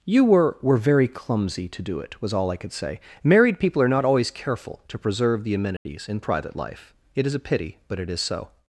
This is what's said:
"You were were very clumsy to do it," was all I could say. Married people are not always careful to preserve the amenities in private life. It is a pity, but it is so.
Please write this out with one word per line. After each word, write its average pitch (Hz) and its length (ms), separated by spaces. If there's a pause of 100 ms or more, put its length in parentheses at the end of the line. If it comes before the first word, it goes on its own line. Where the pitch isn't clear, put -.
"You 247 200
were 180 380
were 131 140
very 131 300
clumsy 101 600
to - 160
do 87 160
it," - 240
was 104 100
all 95 160
I 90 80
could - 160
say. - 260 (240)
Married 208 360
people 165 240
are 127 120
not 135 120
always 131 240
careful - 580
to 117 100
preserve 113 460
the 107 100
amenities 95 540
in 104 140
private 80 340
life. - 380 (220)
It 135 100
is 139 80
a - 120
pity, 98 340 (100)
but 95 100
it 90 100
is 87 120
so. 98 260 (220)